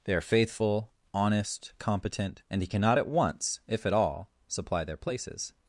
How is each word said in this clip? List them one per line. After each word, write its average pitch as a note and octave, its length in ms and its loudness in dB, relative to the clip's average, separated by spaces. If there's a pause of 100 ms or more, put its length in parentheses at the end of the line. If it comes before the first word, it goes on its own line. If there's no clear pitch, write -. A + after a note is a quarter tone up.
They G2+ 80 0
are E2+ 80 2
faithful, A2 680 0 (220)
honest, G#2 680 0
competent, G2+ 720 -2
and G2 120 0
he F#2 60 0
cannot A2 320 4
at - 100 2
once, C#3+ 600 0
if A2+ 180 -2
at F#2+ 80 2
all, F2 360 0 (180)
supply - 360 -4
their D#2+ 140 -8
places. - 560 -8 (140)